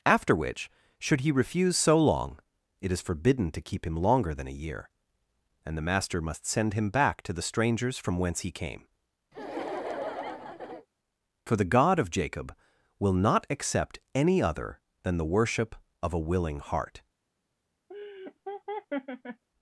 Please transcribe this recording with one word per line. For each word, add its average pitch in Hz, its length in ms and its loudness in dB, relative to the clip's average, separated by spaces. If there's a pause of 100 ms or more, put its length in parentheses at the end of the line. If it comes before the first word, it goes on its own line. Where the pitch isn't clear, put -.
After 175 300 6
which, 67 360 -4 (280)
should 147 220 2
he 151 100 2
refuse 170 460 2
so 156 200 6
long, 73 420 4 (420)
it 95 100 -2
is 90 100 0
forbidden 90 500 2
to - 100 -8
keep - 240 -6
him 80 100 -2
longer 92 380 2
than 69 140 -8
a 67 100 -10
year. 71 320 -8 (760)
And 78 140 -6
the 78 100 -2
master 92 340 0
must 80 260 -6
send 107 260 0
him 107 160 0
back 117 340 2
to 101 100 -6
the 85 100 -4
strangers 117 540 0
from 90 200 -2
whence 87 220 0
he 90 120 -6
came. 67 360 -10 (2500)
For 120 100 0
the 101 100 2
God 139 340 4
of 98 120 -2
Jacob 73 440 -4 (440)
will 101 140 2
not 110 360 4
accept - 500 -2 (140)
any 165 300 4
other 60 380 -4 (220)
than 90 140 0
the 80 80 0
worship 110 500 0 (280)
of 87 100 -2
a 87 60 0
willing 80 400 0
heart. - 440 -6 (2500)